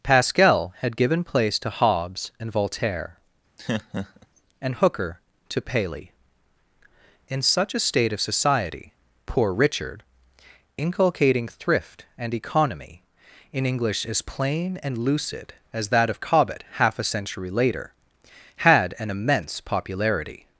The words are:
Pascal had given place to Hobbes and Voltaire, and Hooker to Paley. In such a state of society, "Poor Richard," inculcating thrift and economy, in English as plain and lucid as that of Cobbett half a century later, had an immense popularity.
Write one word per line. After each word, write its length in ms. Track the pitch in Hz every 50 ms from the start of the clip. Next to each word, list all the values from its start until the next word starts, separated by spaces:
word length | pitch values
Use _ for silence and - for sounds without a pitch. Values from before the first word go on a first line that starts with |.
| -
Pascal 680 | - 135 127 123 - - - 190 180 113 87 85 90 - -
had 160 | - 123 113
given 300 | - 123 127 160 170 175
place 340 | - - 131 113 107 - -
to 100 | - 113
Hobbes 600 | - - 127 117 98 85 85 92 92 - - - _ _
and 140 | 113 113
Voltaire, 640 | 104 110 101 98 - - 117 107 92 82 80 82 - _ _ _ _ _ _ _ _ - - - 117 107 - _ - - 101 - _ - - _ _ _ _ _ _ _
and 140 | - 131 123
Hooker 440 | - 196 175 - - 95 82 87 _ _ _ _ _ _ _
to 100 | - 127
Paley. 520 | - - 123 120 98 87 78 - - - _ _ _ _ _ _ _ _ _ _ _ _ _ _ _ _ _ _ _ _ _ _ _
In 140 | _ 135 135
such 320 | 131 - - 180 196 - -
a 60 | 233
state 340 | - - - 131 117 110 107
of 80 | -
society, 720 | - - 104 - - 143 143 123 98 82 73 67 - - _ _ _ _ _ _ _
"Poor 260 | - - 135 117 98
Richard," 520 | 92 101 135 151 - - - - - - _ _ _ _ _ _ _ _ _ - - _ _ _ _
inculcating 720 | - 143 170 180 - 190 180 170 - 151 135 127 123 117
thrift 580 | 113 - _ - - 160 120 - - - - - _ _ -
and 160 | 120 117 120
economy, 680 | 113 - - - 156 156 131 95 73 - - 87 - _ _ _ _ _ - - - _ _
in 140 | - 131 131
English 400 | 127 131 123 117 110 98 - -
as 160 | 117 110 -
plain 560 | - - - - 135 135 147 165 175 185 185
and 180 | - - 139 127 113
lucid 560 | 117 135 143 151 - - - - - - - _ _ _ -
as 160 | 113 107 98
that 200 | 123 117 117 113
of 100 | 104 -
Cobbett 440 | - - 165 160 131 98 - - - - -
half 260 | - 127 113 - -
a 40 | 113
century 460 | - - 107 101 - - 98 92 92
later, 460 | 92 113 127 127 - 73 - - _ _ _ _ _ _ _ _ - - - - _
had 360 | - - 165 156 123 92 90 - -
an 100 | 113 107
immense 500 | 98 98 107 135 143 110 78 76 - -
popularity. 840 | _ - 110 92 - - 95 95 104 110 104 82 73 - - - _ _ _